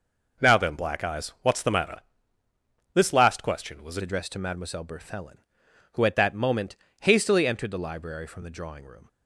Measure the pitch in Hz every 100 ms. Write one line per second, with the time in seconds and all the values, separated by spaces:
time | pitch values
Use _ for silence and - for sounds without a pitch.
0 | _ _ _ _ 127 110 87 76 82 76
1 | 85 78 - _ 123 - - 98 76 -
2 | _ _ _ _ _ _ _ _ _ 175
3 | - 135 120 - - 82 - 73 76 90
4 | 92 95 - 101 92 90 90 87 82 82
5 | - 104 78 - _ _ _ _ _ -
6 | 110 - 101 104 127 117 98 - _ _
7 | - 220 - 190 135 113 113 95 82 82
8 | 80 80 80 - 87 78 82 73 67 57
9 | - _